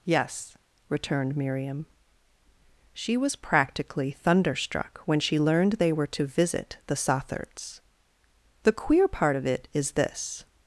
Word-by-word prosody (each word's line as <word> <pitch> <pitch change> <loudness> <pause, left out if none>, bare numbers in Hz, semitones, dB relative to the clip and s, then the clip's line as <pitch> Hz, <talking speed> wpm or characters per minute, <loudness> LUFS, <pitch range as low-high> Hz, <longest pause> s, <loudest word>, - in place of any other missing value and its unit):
"Yes," - - -1 0.3
returned 140 -1 -2
Miriam. 135 +2 -4 1.1
"She 230 - -2
was 280 +3 0
practically 145 -2 0
thunderstruck 170 0 0
when 155 -3 +3
she 155 +1 +2
learned 165 +7 +4
they 170 -6 +3
were 150 -2 0
to 150 - -2
visit 170 +6 -1
the 145 - -2
Southards. 135 -1 -3 0.8
The 220 - +7
queer 335 - +4
part 150 - +1
of 135 -1 -3
it 125 0 -2
is 145 -1 0
this. - - -2
150 Hz, 130 wpm, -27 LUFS, 140-170 Hz, 1.1 s, The